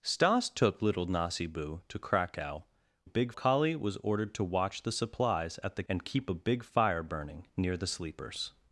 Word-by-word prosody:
Stas 245 Hz, +1 st, +5 dB
took 245 Hz, -, +3 dB
little 105 Hz, -5 st, +2 dB
Nasibu 85 Hz, -2 st, -2 dB
to -, -, -8 dB
"Cracow," 75 Hz, -5 st, -1 dB, 0.4 s
big 120 Hz, +1 st, 0 dB
Kali 140 Hz, +7 st, +4 dB
was 105 Hz, -8 st, -3 dB
ordered 105 Hz, 0 st, -1 dB
to 110 Hz, -, -1 dB
watch 95 Hz, +2 st, 0 dB
the 115 Hz, -, -3 dB
supplies 115 Hz, -7 st, 0 dB
at -, -, -4 dB
the -, -, -3 dB
and 90 Hz, -2 st, -1 dB
keep 135 Hz, -1 st, -2 dB
a 95 Hz, -, 0 dB
big 115 Hz, +9 st, 0 dB
fire 110 Hz, -7 st, +3 dB
burning 80 Hz, 0 st, -8 dB
near 90 Hz, -1 st, +1 dB
the 95 Hz, -, -4 dB
sleepers. 85 Hz, -3 st, -4 dB
95 Hz, 170 wpm, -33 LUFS, 85-115 Hz, 0.4 s, Stas